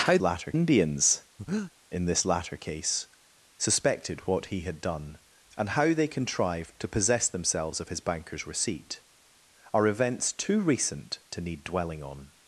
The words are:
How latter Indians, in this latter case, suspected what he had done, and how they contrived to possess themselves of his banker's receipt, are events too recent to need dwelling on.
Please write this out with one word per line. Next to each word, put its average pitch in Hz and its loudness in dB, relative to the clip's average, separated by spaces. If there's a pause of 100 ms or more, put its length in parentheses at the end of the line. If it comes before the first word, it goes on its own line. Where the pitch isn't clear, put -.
How 180 6
latter 87 0
Indians, 104 4 (680)
in 90 0
this 87 2
latter 87 0
case, - -6 (500)
suspected - 0
what 92 0
he 95 -4
had 80 -6
done, 76 -6 (360)
and 104 -2
how 151 4
they 156 2
contrived 90 -2
to - -4
possess 113 2
themselves 82 -2
of - -6
his 87 -6
banker's 80 -6
receipt, - -6 (720)
are 107 8
events 123 2
too 208 0
recent 120 0 (120)
to - -6
need 82 -6
dwelling 82 -2
on. 69 -12 (160)